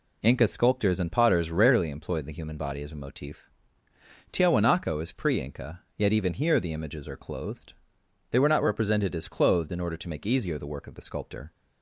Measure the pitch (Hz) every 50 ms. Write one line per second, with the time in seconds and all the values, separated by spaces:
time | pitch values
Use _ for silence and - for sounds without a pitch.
0 | _ _ _ _ - 110 123 - 120 101 - - 120 123 127 - - 95 90 92
1 | 90 85 - 120 120 113 95 85 85 80 82 90 107 127 135 107 87 78 71 71
2 | - - 90 80 69 71 76 80 80 78 78 76 76 71 69 71 71 76 78 73
3 | 69 69 - - 71 71 73 - _ _ _ _ _ _ _ _ _ _ _ _
4 | _ - - - _ _ - - 180 180 151 110 101 123 160 185 - - 80 76
5 | 82 - - - - 151 135 87 65 67 - - 67 71 85 - _ _ _ -
6 | 104 101 107 110 92 90 85 90 143 170 160 120 85 82 78 80 80 78 78 76
7 | 71 76 69 - - - 76 65 76 95 120 - - - - _ _ _ _ _
8 | _ _ _ _ _ _ - 127 135 147 156 113 - - 104 - 110 101 107 104
9 | 101 90 80 82 - - - - 151 123 95 87 82 76 90 87 90 85 82 -
10 | - 90 78 73 - 101 123 131 107 87 78 71 71 71 73 71 - - 64 -
11 | - - - 73 69 _ - 55 73 80 _ _ _ _ _ _